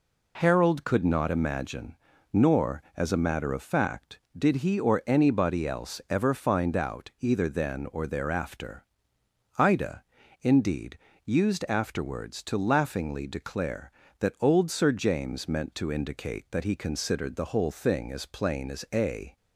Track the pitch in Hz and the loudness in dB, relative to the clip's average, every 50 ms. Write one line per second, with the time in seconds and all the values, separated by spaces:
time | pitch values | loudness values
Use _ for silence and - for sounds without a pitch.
0 | _ _ _ _ _ _ _ - 170 170 175 180 175 170 165 143 _ - 127 107 | _ _ _ _ _ _ _ 2 4 4 6 6 6 4 2 0 _ 0 2 2
1 | 85 87 82 80 76 78 85 82 80 76 69 67 65 - - 62 - - - _ | 4 4 2 2 0 0 0 0 0 0 -2 -4 -6 -6 -8 -10 -10 -12 -16 _
2 | _ _ _ _ _ _ - 98 123 160 160 113 73 60 69 78 _ _ _ - | _ _ _ _ _ _ 2 4 6 6 4 4 2 0 -4 -8 _ _ _ -4
3 | 87 80 90 85 82 82 80 78 73 71 67 67 - - - 156 110 - 55 - | -2 0 2 0 2 0 0 0 -2 -2 -4 -4 -4 -2 0 0 0 0 -4 -10
4 | _ _ - _ _ _ _ 95 139 151 135 135 131 185 202 202 - 117 110 - | _ _ -20 _ _ _ _ 2 2 2 2 2 0 0 0 2 2 2 2 2
5 | - - 131 147 151 147 113 98 92 85 85 87 78 71 65 58 62 - - - | 2 2 4 6 6 4 4 4 2 2 2 0 -2 -2 -4 -6 -8 -10 -12 -14
6 | - _ - 98 117 135 135 - - 123 104 90 87 87 82 92 78 64 53 58 | -6 _ -2 2 2 0 0 0 0 2 2 2 2 2 0 0 -2 -2 -6 -10
7 | - - _ _ - 120 123 98 87 78 69 82 78 69 65 69 71 65 - 80 | -16 -20 _ _ 0 0 2 2 0 0 0 -2 -2 -2 -4 -6 -8 -6 -6 -6
8 | 80 67 73 71 69 76 85 87 76 - - - - - 55 - _ _ _ _ | -4 -4 -4 -4 -2 -2 -2 -2 -4 -6 -10 -12 -12 -12 -12 -16 _ _ _ _
9 | _ _ _ _ _ _ _ _ _ _ _ - 139 196 196 - 71 50 50 - | _ _ _ _ _ _ _ _ _ _ _ 2 4 4 4 2 0 -6 -8 -14
10 | _ _ _ _ - _ _ _ - 123 135 139 107 104 80 62 55 60 - - | _ _ _ _ -20 _ _ _ 2 6 6 6 6 4 -2 -2 -6 -12 -16 -18
11 | _ _ _ _ _ - 107 160 196 214 196 175 - - 107 107 110 - - 90 | _ _ _ _ _ 0 2 4 4 4 2 -2 -2 -2 0 -2 -2 -2 -4 -6
12 | 76 67 67 58 55 60 - - - - 117 101 95 107 135 151 151 131 - 101 | -6 -4 -6 -8 -8 -10 -12 -14 -6 -4 -2 -2 2 2 2 2 2 0 -2 -4
13 | 80 76 71 69 69 69 - 76 _ - - 101 87 71 57 50 - - _ _ | -4 -4 -6 -6 -8 -8 -8 -10 _ -6 -4 -4 -4 -4 -6 -8 -12 -18 _ _
14 | _ _ _ _ - 95 - _ 117 135 160 180 180 160 - - 170 147 127 101 | _ _ _ _ -2 -2 0 _ 2 4 4 4 2 0 0 2 2 2 2 2
15 | - 107 87 73 67 64 65 - - - 78 78 78 - _ - 92 78 73 76 | 0 0 0 0 -2 -6 -8 -8 -4 -2 -2 -2 -2 -6 _ -6 -4 -2 -2 -2
16 | 71 73 71 - - 69 55 52 - _ - 85 85 101 101 - - 90 73 - | -4 -4 -6 -8 -8 -8 -8 -8 -10 _ -6 -4 -2 -2 -4 -2 -4 -4 -4 -4
17 | - - 95 71 73 67 - - 80 - - 113 90 76 - - - 131 92 65 | -2 -2 -2 -2 -2 -6 -4 -6 -6 -2 0 0 0 0 -4 0 0 0 0 0
18 | 58 60 65 67 - _ - - 104 90 76 67 65 67 69 - - _ - 113 | -2 -8 -10 -10 -12 _ -8 -4 -2 -2 -2 -2 -6 -8 -8 -10 -10 _ -2 -2
19 | 110 82 58 52 50 - _ _ _ _ _ | -2 -2 -4 -6 -12 -14 _ _ _ _ _